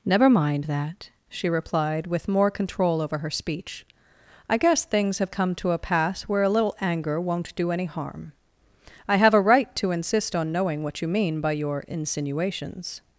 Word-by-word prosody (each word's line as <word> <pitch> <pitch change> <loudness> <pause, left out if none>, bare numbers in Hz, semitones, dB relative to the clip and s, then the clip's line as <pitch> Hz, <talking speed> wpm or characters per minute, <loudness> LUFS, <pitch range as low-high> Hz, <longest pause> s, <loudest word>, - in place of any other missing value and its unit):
"Never 225 +6 +6
mind 150 - +2
that," 150 +4 -5 0.2
she 180 - -3
replied, 160 0 -1
with 175 +1 -3
more 200 0 +4
control 180 -5 -1
over 155 0 -3
her 155 0 -6
speech. 165 +3 -6 0.6
"I 225 - +3
guess 330 +4 +4
things 200 -3 0
have 195 -2 -1
come 185 -2 -1
to 175 +2 -1
a 170 - +1
pass 165 +2 0
where 200 -1 -1
a 195 - +4
little 215 -1 +1
anger 165 -4 -2
won't 175 -1 -4
do 175 -1 -2
any 175 +1 -2
harm. 140 - -9 0.8
I 200 - +5
have 220 +1 +7
a 210 - +8
right 235 +4 +5
to 190 -3 0
insist 185 +4 -1
on 160 -1 -2
knowing 170 -5 -1
what 150 +2 -6
you 165 - -3
mean 170 -6 0
by 155 -1 0
your 145 -2 -3
insinuations." 160 +4 -5
175 Hz, 185 wpm, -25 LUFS, 155-200 Hz, 0.8 s, a